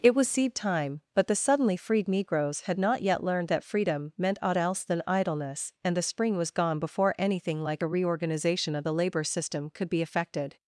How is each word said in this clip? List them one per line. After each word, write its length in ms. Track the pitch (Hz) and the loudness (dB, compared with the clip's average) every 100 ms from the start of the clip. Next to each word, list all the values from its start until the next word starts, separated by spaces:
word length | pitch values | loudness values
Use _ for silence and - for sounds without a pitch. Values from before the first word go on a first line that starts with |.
It 120 | 240 | 8
was 120 | 254 254 | 6 2
seed 280 | - 262 | 2 0
time, 460 | - 208 170 143 147 _ | -2 -2 -2 -2 -6 _
but 140 | - 190 | 0 2
the 80 | |
suddenly 420 | 208 - 285 247 180 | 0 2 4 4 0
freed 300 | - 220 196 | 0 0 2
negroes 540 | 190 190 156 147 147 | -2 0 -2 -2 -4
had 180 | - 185 | -4 0
not 240 | 190 254 | 0 0
yet 200 | 190 185 | 0 0
learned 260 | 185 180 170 | 0 -2 0
that 140 | 165 | -2
freedom 500 | - 208 185 147 147 - | 0 0 0 -2 -6 -2
meant 220 | 185 202 | -2 0
aught 160 | 190 180 | 0 0
else 260 | 175 190 | 0 -2
than 200 | - 170 | -2 -2
idleness, 680 | 170 190 180 151 139 139 - _ | 0 0 0 -2 -4 -6 -10 _
and 120 | 185 | -2
the 60 | 175 | 0
spring 360 | 170 - 226 190 | -2 -2 0 0
was 120 | 170 | 0
gone 300 | - 170 156 | 0 0 0
before 340 | 156 - 196 - | -2 2 0 2
anything 420 | 196 185 - 156 | 0 0 -2 -2
like 220 | 156 151 | -4 -2
a 60 | 160 | -2
reorganization 880 | 180 180 165 165 156 170 175 - 147 | 0 0 0 -2 0 0 0 -2 -2
of 100 | |
the 100 | 156 | 0
labor 300 | 160 180 165 | 0 0 0
system 480 | 151 180 151 151 151 | -2 -4 -4 -6 -6
could 180 | - 170 | -6 -2
be 140 | 165 | -2
effected. 540 | 165 170 170 156 139 - _ | 0 -4 -4 -4 -6 -10 _